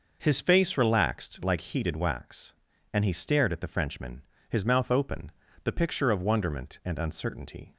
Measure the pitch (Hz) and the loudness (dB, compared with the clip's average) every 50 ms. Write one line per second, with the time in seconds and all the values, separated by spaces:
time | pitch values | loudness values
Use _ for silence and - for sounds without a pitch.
0 | _ _ _ _ - 151 143 - - - 180 190 185 - - - 120 110 113 107 | _ _ _ _ 2 2 2 4 4 4 4 4 4 2 2 2 2 4 4 4
1 | 85 64 57 - - - - - 85 95 90 85 - - - 135 107 90 78 78 | 2 2 0 -6 -10 -12 -10 -4 0 0 0 0 -2 -4 -4 0 0 0 0 0
2 | 85 85 65 60 - _ - - - - _ _ _ _ _ _ _ _ - 104 | 0 0 0 -2 -8 _ -14 -12 -12 -14 _ _ _ _ _ _ _ _ 0 2
3 | 104 104 87 - - - 147 147 131 92 85 80 - 87 - - 78 71 - - | 2 2 0 0 0 0 2 2 2 2 0 -4 -6 -4 -2 -2 -2 -2 -4 -8
4 | - 62 60 65 - _ _ _ _ _ - 110 95 113 127 131 123 - - 139 | -10 -10 -10 -12 -16 _ _ _ _ _ -2 0 2 2 2 2 2 2 0 0
5 | 131 - - - - 71 - _ _ _ - - _ 120 - - 165 - - - | 0 -2 -6 -8 -8 -14 -16 _ _ _ -20 -6 _ -4 0 0 -2 -2 0 0
6 | 143 127 107 90 90 101 113 110 90 82 73 67 64 - - - _ 90 82 71 | 2 2 2 2 2 2 2 2 0 -2 -2 -4 -6 -10 -14 -10 _ -4 -2 -2
7 | 82 80 - - - 117 - - 69 - - - - - _ | -2 -4 -4 -4 -6 -6 -6 -6 -12 -12 -12 -14 -14 -14 _